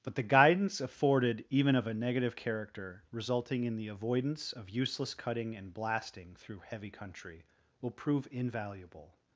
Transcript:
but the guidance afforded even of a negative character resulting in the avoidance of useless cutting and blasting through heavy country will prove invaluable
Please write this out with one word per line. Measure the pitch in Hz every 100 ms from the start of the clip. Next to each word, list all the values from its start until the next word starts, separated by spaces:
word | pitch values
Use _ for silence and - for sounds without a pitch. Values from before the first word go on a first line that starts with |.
but | -
the | -
guidance | 107 135 147 180 196 -
afforded | 131 - 143 135 123 113 -
even | 135 139
of | 131
a | 113
negative | 110 120 123 123
character | - 120 110 104 - 95 92 _
resulting | 117 110 123 120 127
in | 120
the | 110 107
avoidance | 101 113 123 135 151 -
of | - 95
useless | 110 131 - 131
cutting | - 123 117 113
and | 110 95
blasting | 90 110 110 - - 90 90
through | - 101 -
heavy | 107 101
country | - 98 - 92 82 _ _ _ _
will | 123
prove | - 151 147 -
invaluable | 123 123 113 104 98 87 80 80 _ _